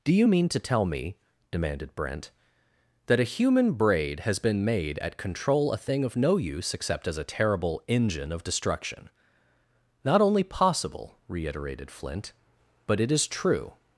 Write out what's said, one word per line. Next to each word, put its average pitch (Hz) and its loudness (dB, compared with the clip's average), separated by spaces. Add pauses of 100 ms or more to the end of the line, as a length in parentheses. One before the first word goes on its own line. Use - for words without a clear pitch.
"Do 151 4
you 220 6
mean 180 4
to - 0
tell 113 2
me," 78 -4 (340)
demanded 76 -4
Brent, 73 -6 (760)
"that 120 4
a 123 2
human 254 2
braid 80 2
has 101 -2
been 104 0
made 87 -2
at - -8
control 139 0
a 110 -2
thing 135 -2
of 117 -6
no 147 2
use 87 -4
except - -4
as 82 -4
a 76 -6
terrible 90 -2
engine 95 0
of 85 -6
destruction?" - -6 (960)
"Not 165 6
only 202 4
possible," - 0 (100)
reiterated 71 -6
Flint, 73 -8 (540)
"but 104 2
it 117 2
is 151 2
true." 104 -2 (240)